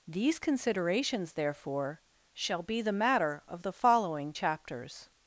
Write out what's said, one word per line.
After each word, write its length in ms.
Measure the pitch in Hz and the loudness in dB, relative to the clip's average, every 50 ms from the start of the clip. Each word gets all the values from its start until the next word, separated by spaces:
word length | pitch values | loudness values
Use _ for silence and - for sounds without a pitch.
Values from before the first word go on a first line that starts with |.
| _ | _
These 320 | - 160 185 226 294 330 - | -6 -4 0 2 2 0 0
considerations, 920 | - 330 285 254 - 240 208 190 175 170 185 247 277 - - 208 175 156 - | 0 0 0 2 2 0 0 2 2 2 2 2 2 0 -2 -2 -4 -4 -2
therefore, 680 | 160 151 147 147 - - 147 139 139 139 135 156 - _ _ _ _ _ _ _ | -2 -2 -2 -2 -4 -6 -4 -2 -2 -2 -4 -6 -10 _ _ _ _ _ _ _
shall 280 | - - - 196 170 | -6 -4 -4 -4 -4
be 200 | 175 - 220 233 | -2 -2 -2 0
the 100 | 220 214 | 0 0
matter 520 | 202 202 220 247 269 240 165 151 147 147 _ | 0 2 2 4 4 4 2 0 0 -4 _
of 140 | - - 175 | -12 -14 -6
the 100 | - 196 | -6 -8
following 600 | 180 - - 247 233 233 208 170 156 147 143 151 | -4 4 6 6 6 6 4 0 -4 -4 -6 -6
chapters. 800 | 147 - 202 170 156 - _ - 151 120 120 147 - - - - _ _ _ | -6 -2 0 0 0 -2 _ -10 -10 -10 -10 -12 -14 -16 -18 -20 _ _ _